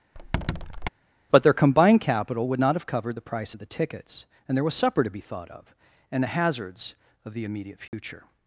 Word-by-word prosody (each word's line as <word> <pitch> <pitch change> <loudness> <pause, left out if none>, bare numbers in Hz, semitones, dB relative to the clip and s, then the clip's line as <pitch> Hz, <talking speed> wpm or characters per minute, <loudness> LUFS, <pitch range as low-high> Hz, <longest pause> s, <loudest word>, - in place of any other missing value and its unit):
But - - +8
their - - +7
combined 160 +10 +6
capital 115 +2 -2
would 130 0 -2
not 135 +2 +3
have 170 -4 -6
covered 120 -2 -5
the 115 - -12
price 110 -1 -8
of 110 - -15
the 105 - -15
tickets, 160 +6 -8 0.2
and 130 - -2
there 135 - +1
was 160 - -1
supper 255 0 +2
to 110 - -5
be 100 +1 -12
thought - - -13
of, - - -21 0.3
and 130 -1 -1
the - - -2
hazards 145 - -3 0.3
of 110 - -13
the 115 -1 -7
immediate 100 -1 -10
future. 110 -3 -13
125 Hz, 200 wpm, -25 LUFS, 110-150 Hz, 0.3 s, But